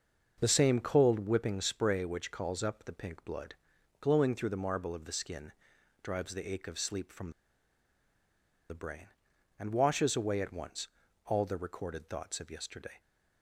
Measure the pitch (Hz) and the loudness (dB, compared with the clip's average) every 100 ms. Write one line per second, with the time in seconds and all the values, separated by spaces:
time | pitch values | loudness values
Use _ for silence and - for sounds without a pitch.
0 | _ _ _ _ 117 - 139 123 - 147 | _ _ _ _ 2 6 6 4 6 8
1 | 127 110 101 113 113 98 - - 110 95 | 8 6 2 2 2 -2 -4 0 2 2
2 | 90 85 - - 87 90 92 - - 87 | 0 -4 -6 -4 -4 0 -2 -4 -14 -10
3 | 90 82 - 76 76 - _ _ _ _ | -10 -10 -8 -8 -8 -16 _ _ _ _
4 | 139 151 135 113 113 95 95 95 87 85 | 2 4 4 2 -2 -2 -2 -2 -2 -8
5 | 80 - - 80 76 _ _ _ _ _ | -6 -8 -6 -10 -12 _ _ _ _ _
6 | - 92 90 92 98 95 - - - 98 | -4 -4 -4 -8 -6 -6 -6 -6 -4 -4
7 | 92 - 90 - _ _ _ _ _ _ | -6 -10 -12 -12 _ _ _ _ _ _
8 | _ _ _ _ _ _ _ 82 82 76 | _ _ _ _ _ _ _ -10 -8 -10
9 | - _ _ _ _ _ 104 117 143 - | -16 _ _ _ _ _ -4 4 4 4
10 | 147 131 107 101 95 87 76 - - _ | 2 2 0 0 -2 -6 -10 -10 -12 _
11 | _ _ - 104 98 92 87 - 90 80 | _ _ -2 0 0 -2 -6 -6 -8 -8
12 | 78 76 78 - 82 80 - - - - | -8 -8 -8 -10 -10 -10 -10 -10 -14 -16
13 | _ _ _ _ | _ _ _ _